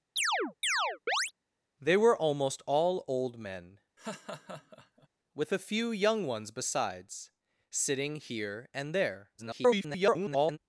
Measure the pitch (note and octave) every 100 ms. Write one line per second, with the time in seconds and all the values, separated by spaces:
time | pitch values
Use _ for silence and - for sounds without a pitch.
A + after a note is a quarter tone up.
0 | _ - - F#5+ D#4+ - - A#5 F5 D#5
1 | - - - _ _ _ _ _ C#3 F#3+
2 | A3+ A3+ D#3 C#3+ C3+ - - C#3+ F3 F#3
3 | - C3 B2+ A#2+ G#2 F#2 F2 G2+ _ _
4 | A3 - - F3+ - E3+ _ - - _
5 | _ _ _ C#3 D3 F#3+ - G#3+ A#3 G#3+
6 | G#3 A3 D#3 A2 G#2+ B2+ - C#3+ G#2+ F#2
7 | F#2 - - _ _ _ _ - - C3+
8 | C#3+ D3+ - A2+ G#2 G#2 C3 C3 C#3+ F3+
9 | D3 F#2+ G2+ - A2+ - B3 G#3 D#3 D#3+
10 | F#3+ E3+ G3 C#3 D#3 D3+